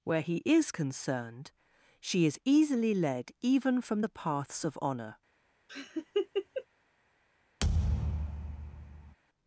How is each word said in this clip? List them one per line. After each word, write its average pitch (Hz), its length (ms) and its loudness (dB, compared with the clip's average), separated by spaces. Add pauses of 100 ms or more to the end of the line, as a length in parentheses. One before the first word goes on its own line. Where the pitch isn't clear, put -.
Where 160 180 0
he 170 260 -2
is 311 260 4
concerned 131 800 -6 (480)
she 170 260 2
is 147 180 0
easily 269 500 4
led 139 380 0 (100)
even 254 400 4
from 214 220 0
the 214 80 0
paths - 560 -4
of 147 160 -2
honour. 120 340 -4 (4000)